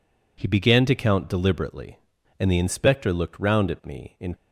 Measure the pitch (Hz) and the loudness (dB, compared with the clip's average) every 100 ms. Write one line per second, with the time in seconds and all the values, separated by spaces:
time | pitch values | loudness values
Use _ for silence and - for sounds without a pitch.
0 | _ _ _ - 98 101 117 120 131 131 | _ _ _ -10 -2 0 4 4 4 0
1 | 113 98 - 92 92 87 71 - - - | 2 0 0 0 0 0 -6 -10 -16 -20
2 | _ _ _ _ 95 87 90 - 113 - | _ _ _ _ 0 2 0 2 2 2
3 | 107 87 82 - 98 107 95 73 76 69 | -2 -4 -6 -4 0 0 0 -4 -10 -14
4 | - _ 92 87 _ | -16 _ -12 -12 _